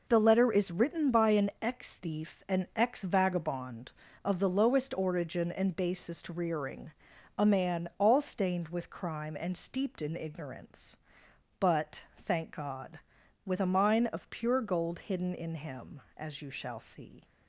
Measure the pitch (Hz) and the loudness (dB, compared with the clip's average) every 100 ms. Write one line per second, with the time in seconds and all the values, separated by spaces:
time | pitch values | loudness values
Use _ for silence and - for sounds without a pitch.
0 | _ 226 214 220 247 202 196 170 269 339 | _ 6 6 6 6 4 2 0 0 2
1 | 285 226 220 208 202 _ 226 247 - - | 2 4 4 4 2 _ -6 -6 -14 -8
2 | 170 156 156 - - 190 180 - 240 - | -6 -6 -8 -12 -2 -2 0 0 -2 -2
3 | 185 190 190 175 156 135 127 117 123 _ | 0 2 4 2 -2 -4 -6 -10 -14 _
4 | - - - 185 190 185 226 269 254 - | -20 -6 -2 0 2 4 4 4 0 -2
5 | 190 180 170 175 170 - 190 170 180 180 | 0 0 -2 -2 -2 0 -2 0 -2 -2
6 | - 170 - 170 170 160 135 - - _ | -4 -6 -8 -4 -2 -2 -4 -8 -14 _
7 | - - - - 208 196 180 170 170 _ | -20 -20 -10 2 4 4 2 -2 -4 _
8 | 208 269 - - 190 175 160 175 - - | 4 4 2 -2 0 0 -4 -6 -6 -8
9 | 175 147 151 160 180 180 - 262 269 - | -6 -4 -6 -6 -6 -6 -6 -4 -4 -4
10 | 151 165 156 151 143 117 - - - - | -6 -4 -6 -8 -10 -12 -14 -10 -12 -12
11 | _ - - _ _ _ 185 156 151 - | _ -20 -20 _ _ _ 4 4 0 -10
12 | - - - 165 160 - 143 131 - - | -16 -14 -2 -2 -2 -8 -8 -8 -10 -16
13 | _ _ _ _ 196 185 185 190 208 220 | _ _ _ _ -4 0 4 4 4 4
14 | 240 185 - - 233 254 220 175 170 175 | 2 -2 -8 -4 0 0 0 0 0 -6
15 | - 185 180 180 165 160 151 131 - 131 | -4 -2 -2 -4 -6 -6 -8 -10 -12 -16
16 | - - 156 143 143 - 135 113 - - | -18 -12 -10 -8 -10 -8 -8 -8 -10 -14
17 | 107 - _ _ | -16 -18 _ _